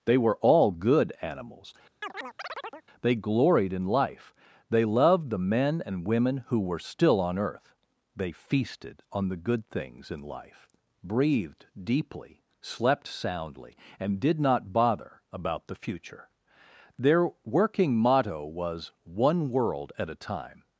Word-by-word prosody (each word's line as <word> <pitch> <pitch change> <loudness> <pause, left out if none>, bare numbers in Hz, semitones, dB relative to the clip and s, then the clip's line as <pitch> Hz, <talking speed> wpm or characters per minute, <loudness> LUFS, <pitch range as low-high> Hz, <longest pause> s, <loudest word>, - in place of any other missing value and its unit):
They 120 +2 +5
were 115 -3 +3
all 165 -11 +6
good 110 - +3
animals: - - -11 1.3
they 120 +1 +3
gloried 110 - +3
in 95 0 -3
life; - - -1 0.3
they 115 0 +4
loved 135 - +4
the 110 - -2
men 130 - +1
and 95 -4 -7
women 120 +4 +1
who 120 - +1
were 90 -4 -3
still - - +3
on 90 +2 -1
earth; 105 - -5 0.4
they 95 -3 -4
feasted 130 - -5
on 100 -2 -2
the 95 - -5
good 110 +6 -2
things 65 - -9
in - - -8
life; 75 - -14 0.4
breathed 120 - 0 0.2
deeply; 140 +9 -4 0.2
slept - - 0
soundly 80 -7 -7 0.2
and 95 +1 -2
did 155 - +1
not 125 -9 +1
bother 115 -2 +1
about - - -6
the - - -8
future. - - -11 0.7
Their 160 +7 +4
working 190 - +2
motto 120 - +3
was, 85 +1 -7
"One 135 - +1
world 115 - -2
at - - -5
a - - -11
time." - - -10
115 Hz, 140 wpm, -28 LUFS, 90-135 Hz, 1.3 s, all